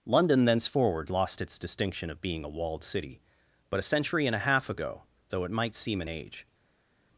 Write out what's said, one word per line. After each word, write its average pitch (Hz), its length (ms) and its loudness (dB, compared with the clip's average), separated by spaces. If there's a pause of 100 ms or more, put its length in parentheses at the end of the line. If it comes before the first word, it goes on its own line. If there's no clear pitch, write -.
London 135 400 6
thenceforward 113 680 2
lost 92 300 0
its - 180 -6
distinction 92 500 -4
of 76 120 -10
being 82 220 -2
a 73 60 -8
walled 80 340 -4
City, 73 380 -4 (480)
but 98 100 0
a 95 40 0
century 147 420 0
and 117 100 2
a 101 100 -4
half 135 220 2
ago, 73 360 -6 (260)
though 92 140 -2
it 87 80 -4
might 113 240 -2
seem 101 260 -2
an 85 80 -6
age. 80 400 -12 (720)